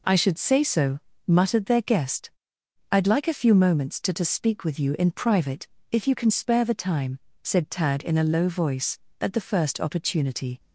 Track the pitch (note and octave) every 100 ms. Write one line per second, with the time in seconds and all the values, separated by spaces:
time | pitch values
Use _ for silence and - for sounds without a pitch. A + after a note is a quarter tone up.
0 | - F#3+ G3+ E3 - C4+ D4 - C#3 C#3
1 | _ - - E3+ F#3+ A3+ G3 A#3+ - G3+
2 | C3 - - _ _ _ _ _ _ G3
3 | F#3+ A#3+ E4 D4+ A#3 G3 F#3 D#3 C#3 -
4 | - E3+ F3 - A3+ G#3+ E3 C#3+ C#3 C#3+
5 | F3+ - A#3 G3+ C3+ C3+ - - _ A#3
6 | C4+ C4 A#3 - - A#3 A3+ A3 F#3 D#3
7 | C3 C3 - _ - F#3 D#3 - D3+ C#3
8 | - D#3+ D#3+ D#3+ F3+ F3 D#3+ C3 - -
9 | - _ G3+ G#3+ - G3 D3+ - D#3+ E3+
10 | - D#3+ C#3 - C3 B2 _